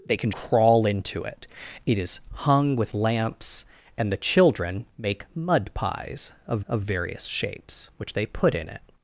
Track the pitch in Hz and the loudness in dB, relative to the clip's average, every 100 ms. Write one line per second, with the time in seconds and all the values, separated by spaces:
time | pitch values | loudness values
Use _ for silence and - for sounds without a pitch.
0 | - 110 113 - - 120 110 117 107 101 | -2 0 0 -4 0 4 6 6 4 0
1 | - 90 110 - - - - - - 101 | -2 -4 -8 -10 -18 -18 -18 -6 0 0
2 | 90 - - - 147 139 143 127 107 107 | 0 -6 -8 -4 2 2 4 0 0 0
3 | 110 117 113 - - - - - _ - | 0 2 -2 -2 -2 -2 -4 -20 _ -4
4 | 107 95 - 185 175 120 87 95 - - | -2 0 2 6 6 4 -4 -4 -8 -4
5 | 104 101 - 165 170 160 98 - 101 - | -4 -4 -6 -8 0 0 0 -4 -4 -4
6 | - - - - - 113 - 117 101 92 | -8 -8 -8 -10 -4 -4 -2 -4 -2 -2
7 | 87 - - - 104 - - - - _ | -2 -6 -4 -4 -6 -8 -6 -6 -6 _
8 | - - 104 - 175 85 78 - - _ | -6 -4 -4 2 2 2 -6 -14 -20 _